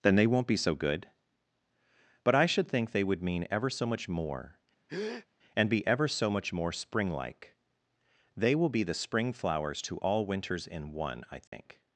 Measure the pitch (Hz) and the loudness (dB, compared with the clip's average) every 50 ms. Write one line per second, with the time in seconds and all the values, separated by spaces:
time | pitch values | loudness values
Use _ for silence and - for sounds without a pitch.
0 | - 101 95 101 107 113 123 127 127 - 113 95 - 90 78 69 80 73 73 - | 6 6 6 6 6 6 4 2 2 0 0 0 2 0 0 0 0 0 0 -2
1 | - - _ _ _ _ _ _ _ _ _ _ _ _ _ _ _ _ _ _ | -4 -14 _ _ _ _ _ _ _ _ _ _ _ _ _ _ _ _ _ _
2 | _ _ _ _ _ 120 123 135 165 175 - 208 180 - - 123 113 - - 101 | _ _ _ _ _ 4 6 6 4 4 4 0 0 2 0 0 0 2 2 0
3 | 98 95 98 82 90 90 87 87 85 - - 107 120 135 - - 123 117 113 110 | 2 2 2 0 0 0 0 0 0 0 -2 -2 -2 -2 -2 -2 -2 -2 -2 -4
4 | - - 87 82 82 76 69 65 64 71 - _ _ _ _ _ _ _ 156 180 | -4 -4 -4 -2 -2 -4 -4 -6 -8 -12 -20 _ _ _ _ _ _ _ -8 -6
5 | 214 214 240 240 - _ _ _ _ _ _ 113 107 104 113 104 - - 120 127 | -6 -6 -8 -10 -14 _ _ _ _ _ _ 0 2 4 2 2 2 2 2 2
6 | 151 143 - - 117 107 101 101 - - - 87 82 85 82 - - _ - 113 | 0 -2 0 -2 0 0 0 -2 -4 -4 -4 -2 -2 -2 -4 -6 -10 _ -2 -2
7 | 101 92 82 69 64 62 65 _ - - _ _ _ _ _ _ _ _ _ _ | 0 0 -2 -4 -6 -8 -10 _ -20 -20 _ _ _ _ _ _ _ _ _ _
8 | _ _ _ _ _ _ _ - 104 120 143 156 170 156 117 113 104 85 82 - | _ _ _ _ _ _ _ 0 2 2 4 4 2 2 2 0 0 0 -2 -4
9 | - - - 113 117 127 123 - - 90 80 78 76 76 71 - - - 90 - | -4 -2 0 0 0 0 -2 -2 -2 0 0 0 -2 -4 -6 -6 -8 -8 -8 -4
10 | - 92 101 110 107 95 98 98 95 - 92 85 - - 85 80 73 76 76 78 | -2 0 0 0 0 -2 -2 -4 -2 -4 -6 -6 -6 -8 -10 -10 -10 -8 -6 -6
11 | 78 69 60 60 - - - 65 _ _ 57 - _ - - _ _ _ _ | -6 -4 -6 -8 -12 -14 -14 -16 _ _ -18 -18 _ -20 -20 _ _ _ _